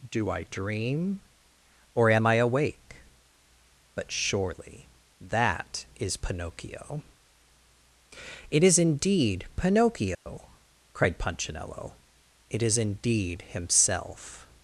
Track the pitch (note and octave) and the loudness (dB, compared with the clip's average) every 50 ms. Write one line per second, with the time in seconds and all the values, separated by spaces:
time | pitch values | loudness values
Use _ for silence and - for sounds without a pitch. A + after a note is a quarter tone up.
0 | - A#2+ - A#2 G#2+ F#2+ F2 F2 E2+ - - - F#2+ G#2 G#2+ G#2+ A2+ B2 C#3 D#3 | -14 -4 -4 -2 -2 0 -2 -4 -6 -8 -8 -6 -4 -4 -4 -4 -2 -2 -2 -2
1 | F3 G3 G3 G3 - _ _ _ _ _ _ _ _ _ _ _ _ _ _ A#2+ | -2 -2 -4 -6 -10 _ _ _ _ _ _ _ _ _ _ _ _ _ _ 4
2 | A#2 A2 A2 A2 A2 A2+ A2+ A2+ B2 A#2+ A#2+ C#3 D3+ G#2 - - - - - - | 6 6 6 6 6 4 4 4 4 2 2 0 0 -2 -4 -10 -20 -20 -20 -20
3 | - - _ _ _ _ _ _ _ _ _ _ _ _ _ _ _ _ _ - | -20 -20 _ _ _ _ _ _ _ _ _ _ _ _ _ _ _ _ _ -10
4 | - - - - - - - G2+ F#2+ F2+ - - - - - - - - _ _ | -8 -6 -6 -4 -2 -2 0 -2 -2 -4 -6 -10 -16 -18 -20 -20 -20 -20 _ _
5 | _ _ _ _ - F#2 G#2+ A2 A#2+ A2 E2 - - - - - - - - - | _ _ _ _ -12 -4 0 2 2 2 0 -2 -8 -10 -12 -12 -12 -14 -10 -8
6 | A2+ F#2 - - - - G2+ F2+ F2 E2 - - - - - - - - D3 D3+ | -6 -6 -4 -6 -6 -6 -6 -6 -6 -10 -10 -12 -14 -12 -12 -14 -12 -10 -10 -10
7 | - - _ _ _ _ _ _ _ _ _ _ _ _ _ _ _ _ _ _ | -10 -14 _ _ _ _ _ _ _ _ _ _ _ _ _ _ _ _ _ _
8 | _ _ - - - - - - - - - D3+ E3+ F#3+ E3 F3 E3+ E3 D3+ C#3 | _ _ -20 -18 -18 -16 -18 -18 -10 0 2 6 6 6 6 6 4 4 2 2
9 | - F#3+ G3+ F#3 C3 G#2+ F#2 E2+ - - - - - F#3 G3 A3 A#3 A3+ A3+ - | 2 2 4 4 4 2 0 -2 -6 -8 -6 0 2 4 4 6 4 4 2 0
10 | A2 F#2+ F2 - _ - - - - - - _ _ _ _ _ _ _ _ - | -2 -2 -2 -6 _ -14 -14 -14 -16 -20 -20 _ _ _ _ _ _ _ _ 0
11 | - F#2+ E2+ - - F#2+ E2 - - - - D#2+ - - - - - - - - | 2 2 2 0 -4 -4 -4 -4 -8 -8 -8 -10 -10 -10 -10 -10 -12 -12 -14 -16
12 | _ _ _ _ _ _ _ _ _ _ - A2 A#2 A2+ G2 A#2+ A2 G#2 G2 G2+ | _ _ _ _ _ _ _ _ _ _ -2 0 2 2 2 2 0 0 -2 -2
13 | - A#2+ A2+ G#2+ F#2+ F2 F2 G2 - - - G2 F2 F2 - - - - F#2+ F2 | 0 0 2 2 0 -2 -6 -8 -12 -12 -10 -10 -4 0 2 4 4 4 2 -2
14 | - - A#2 - - - - - - - - _ | -4 -8 -14 -14 -16 -18 -18 -18 -20 -20 -20 _